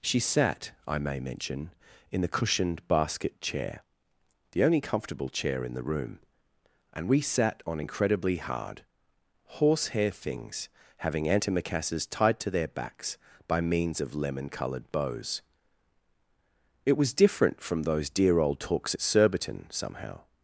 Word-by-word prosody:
She 125 - +3
sat, 115 - +2 0.2
I 75 - -1
may 70 -2 -3
mention, 65 +3 -6 0.4
in 95 - -1
the 90 - 0
cushioned 85 -3 +1
basket 75 -1 0
chair, - - -4 0.7
the - - +3
only 155 +1 +6
comfortable 70 - -4
chair 65 -2 -2
in - - -6
the 65 -1 -6
room, 75 -3 -4 0.7
and - - -6
we 135 +3 +6
sat 125 -6 +1
on 80 -2 -4
incredibly 95 +2 +1
hard, 60 -7 -7 0.6
horsehair 140 -9 +2
things 60 -8 -7 0.3
having 80 -1 -2
antimacassars 90 -4 0
tied - - +3
to - - -3
their - - 0
backs - - -6 0.3
by 80 - +2
means 85 -1 0
of - - -5
lemon 70 -1 -4
coloured 65 -1 -6
bows. 70 -4 -3 1.4
It 140 0 +6
was 145 -5 +3
different 200 0 +5
from 80 -3 -2
those 75 -2 0
dear 90 +1 +5
old 70 -3 +2
talks - - -1
at - - -2
Surbiton, 105 -4 +4
somehow. - - -7
80 Hz, 140 wpm, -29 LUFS, 70-105 Hz, 1.4 s, only